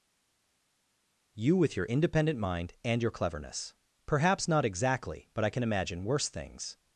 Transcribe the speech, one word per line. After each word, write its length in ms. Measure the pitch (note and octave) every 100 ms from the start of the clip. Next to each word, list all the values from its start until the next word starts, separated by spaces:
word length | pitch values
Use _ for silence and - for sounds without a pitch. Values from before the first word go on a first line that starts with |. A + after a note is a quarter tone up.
| _ _ _ _ _ _ _ _ _ _ _ _ _ G#2+
'You 200 | A#2 F#3
with 200 | D3+ -
your 100 |
independent 540 | F2+ B2 E3 D#3+ D#3 C#3
mind 360 | G2 F2 F2 -
and 180 | A#2+ A#2
your 100 | A2+
cleverness.' 640 | - F#2 D#2+ C2+ - - _ _ _ -
'Perhaps 420 | D3 F3 F#3+ -
not 180 | D#3 B2
exactly, 640 | F2+ B2+ B2+ - D2+ -
but 100 | -
I 60 | G#2+
can 140 | B2
imagine 400 | A#2 G2+ F2 E2+
worse 240 | G2 D3 -
things.' 480 | - C2 C2 - - _